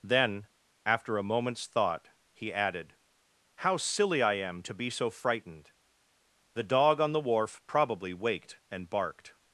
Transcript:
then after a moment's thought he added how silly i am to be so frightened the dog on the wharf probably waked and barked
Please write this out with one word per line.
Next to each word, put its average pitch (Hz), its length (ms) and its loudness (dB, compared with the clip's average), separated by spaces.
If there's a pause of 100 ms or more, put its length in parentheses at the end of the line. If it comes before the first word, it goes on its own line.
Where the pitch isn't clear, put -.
then 104 440 2 (380)
after 113 320 2
a 101 60 -2
moment's 120 440 -2
thought 90 420 -2 (240)
he 110 200 -8
added 90 420 -2 (600)
how 185 200 0
silly 175 440 0
i 107 120 4
am 92 300 -4
to - 100 -10
be 120 160 -6
so 120 200 -2
frightened 101 640 -4 (840)
the 117 100 -4
dog 139 360 6
on 151 120 2
the 156 80 0
wharf 113 480 0
probably 104 460 0
waked 98 460 -4 (120)
and 90 180 -10
barked 95 440 -4 (200)